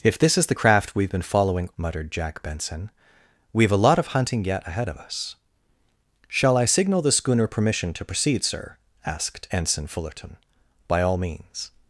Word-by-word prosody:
"If 110 Hz, -, +4 dB
this 160 Hz, +2 st, +5 dB
is 180 Hz, -, +4 dB
the 135 Hz, -, 0 dB
craft 110 Hz, -5 st, +4 dB
we've 100 Hz, -2 st, -1 dB
been 95 Hz, -3 st, -3 dB
following," 95 Hz, -3 st, 0 dB
muttered 80 Hz, -2 st, -7 dB
Jack 80 Hz, -3 st, -7 dB
Benson, 80 Hz, +6 st, -8 dB, 0.6 s
"we've 110 Hz, -2 st, +4 dB
a -, -, +5 dB
lot 155 Hz, -, +6 dB
of 175 Hz, -, 0 dB
hunting 125 Hz, -6 st, -1 dB
yet 95 Hz, 0 st, -4 dB
ahead -, -, -5 dB
of -, -, -9 dB
us." -, -, -7 dB, 0.9 s
"Shall 130 Hz, -2 st, +3 dB
I 120 Hz, -1 st, +3 dB
signal 190 Hz, -, +4 dB
the 145 Hz, -3 st, +2 dB
schooner 120 Hz, -4 st, +3 dB
permission 105 Hz, -6 st, -1 dB
to -, -, -9 dB
proceed, -, -, 0 dB
sir?" -, -, -3 dB, 0.3 s
asked -, -, -5 dB
Ensign 80 Hz, -4 st, -1 dB
Fullerton. 80 Hz, -2 st, -11 dB, 0.5 s
"By 85 Hz, 0 st, +1 dB
all 90 Hz, +1 st, +1 dB
means." 90 Hz, -4 st, -8 dB
100 Hz, 175 wpm, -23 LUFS, 85-125 Hz, 0.9 s, lot